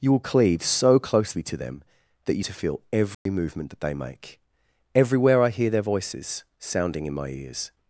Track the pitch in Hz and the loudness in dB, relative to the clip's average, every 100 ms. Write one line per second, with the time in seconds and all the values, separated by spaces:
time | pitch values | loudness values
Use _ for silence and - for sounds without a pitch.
0 | 135 135 - 131 107 82 - - 127 127 | 4 2 4 4 4 4 0 2 6 4
1 | - 107 104 87 78 78 64 69 _ _ | 4 0 0 -8 -8 -8 -8 -12 _ _
2 | _ _ - 95 98 98 85 71 _ 110 | _ _ -4 -4 -4 -4 -4 -6 _ -2
3 | 104 - 98 95 82 82 71 - 76 71 | -2 -2 -4 -2 -4 -6 -10 -6 -6 -6
4 | 64 - - - _ _ _ _ _ 127 | -10 -12 -20 -20 _ _ _ _ _ 2
5 | 123 131 131 127 120 113 113 110 104 101 | 4 4 4 4 2 2 0 0 0 -2
6 | - - - - _ _ - 90 87 78 | -4 -12 -12 -12 _ _ -6 -2 -2 -4
7 | 76 71 69 67 67 62 - _ | -6 -6 -8 -10 -12 -12 -12 _